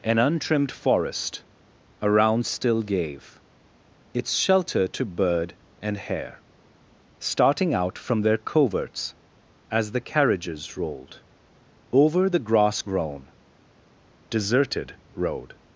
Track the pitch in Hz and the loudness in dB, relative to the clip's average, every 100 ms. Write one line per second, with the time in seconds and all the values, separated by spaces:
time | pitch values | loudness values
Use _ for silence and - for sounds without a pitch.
0 | 110 113 127 165 - 151 143 - 135 104 | 2 2 2 0 0 0 0 -2 2 2
1 | 78 - - - _ _ _ _ _ _ | 0 -6 -10 -12 _ _ _ _ _ _
2 | 104 104 110 113 120 - 123 113 104 95 | 2 4 4 2 -2 -2 0 0 0 -2
3 | 80 69 - - _ _ _ _ _ _ | -2 -8 -18 -20 _ _ _ _ _ _
4 | _ 120 - - - 190 175 107 92 - | _ -6 -4 -4 2 2 2 0 0 -2
5 | 117 87 92 87 87 - _ _ 104 101 | -6 0 2 2 -2 -8 _ _ -6 -6
6 | - 87 64 - _ _ _ _ _ _ | -6 -6 -6 -14 _ _ _ _ _ _
7 | _ _ - - 131 143 185 107 90 - | _ _ -6 2 2 4 0 2 0 -4
8 | - 110 107 110 - 156 127 90 67 - | -2 2 2 0 0 2 2 0 -4 -8
9 | - - _ _ _ _ _ 113 107 120 | -12 -14 _ _ _ _ _ -2 -2 -6
10 | - 156 139 95 87 78 76 - 82 69 | -2 0 2 0 -4 -10 -10 -6 -6 -6
11 | 65 - _ _ _ _ _ _ _ 127 | -14 -20 _ _ _ _ _ _ _ 4
12 | 151 170 190 170 110 110 104 - 101 95 | 4 4 0 0 2 4 4 2 -2 -2
13 | 78 71 65 _ _ _ _ _ _ _ | -2 -8 -14 _ _ _ _ _ _ _
14 | _ _ _ 113 101 123 139 - 67 - | _ _ _ -4 0 0 0 -4 -8 -16
15 | _ 92 85 71 64 - _ | _ -4 -4 -4 -10 -20 _